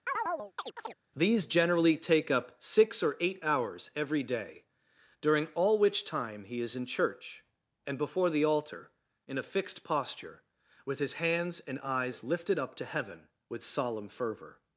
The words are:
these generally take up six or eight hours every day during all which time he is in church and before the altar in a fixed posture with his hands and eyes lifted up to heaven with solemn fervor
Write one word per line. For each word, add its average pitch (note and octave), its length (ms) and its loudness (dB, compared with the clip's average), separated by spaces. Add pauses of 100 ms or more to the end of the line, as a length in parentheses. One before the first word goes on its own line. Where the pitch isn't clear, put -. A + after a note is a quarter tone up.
(1160)
these F#3+ 300 4
generally E3+ 500 4
take D#3+ 320 4
up B2+ 300 2
six - 420 4
or D3+ 200 0
eight F#3 200 0
hours B2 540 -2
every D3 300 -2
day A2+ 400 -4 (560)
during D3+ 340 2
all G#3 240 4
which G3+ 240 4
time A2 400 -6
he A#2+ 180 -6
is A#2 140 -4
in B2+ 120 -4
church - 580 -2 (420)
and C#3 100 -6
before E3+ 340 0
the D3+ 140 2
altar D3 460 -2 (380)
in C3+ 100 -6
a B2 40 -4
fixed - 420 -4
posture B2+ 580 -4 (420)
with C#3 140 -6
his C#3 160 -2
hands E3+ 460 -2
and C3 220 -8
eyes B2+ 400 -4
lifted E3 360 -2
up C3 180 -6
to C#3 100 -8
heaven G2 420 -8 (180)
with A#2 160 -8
solemn A2 460 -4
fervor G#2 540 -8 (140)